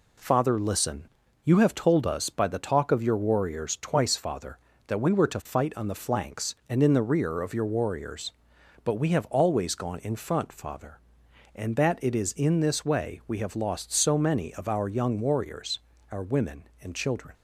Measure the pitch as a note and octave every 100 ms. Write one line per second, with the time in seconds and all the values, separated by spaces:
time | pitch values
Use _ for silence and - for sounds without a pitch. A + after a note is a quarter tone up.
0 | _ _ - B2+ B2+ A2+ G#2 G2 - C#2+
1 | D#2+ _ _ _ - F3+ A3 - E3 E3+
2 | G2 D2+ - - G2 F#2 - C#3 C#3 B2+
3 | A2+ G#2+ G#2 A2 F#2 D#2 D#2 - - D3
4 | A#2 - E2 C#2+ D2+ - _ _ - G#2
5 | C#3 G3+ D#3+ G#2 - - D#3 - G#2+ F#2+
6 | - A#2+ C#2 - - - - B2 D3 C3+
7 | A2 D#3+ F2 E2 F#2 A2+ G#2+ A2+ A2+ E2
8 | D2 D2+ - _ _ _ - - - G#2+
9 | D#3+ E3+ - B2+ F3 C3+ E2+ - F2 F2+
10 | G#2 A2 - E3 - - D2+ C#2+ - -
11 | _ _ _ - - - A2 A2+ D#3 F3
12 | B2+ A#2 G2+ - D3 E3+ D3+ D3 C#3+ C#3+
13 | E2 - - G#2+ G#2 A2 G#2+ F2 - -
14 | - D3+ D3+ C#3 D#2+ - F2 G#2+ G2+ A2
15 | B2 G#2+ B2 D3 D#2 D#2 - - _ _
16 | _ G2+ F#2+ C#3 F2+ C#2+ - _ F#2 E2+
17 | C#3 A#2+ - -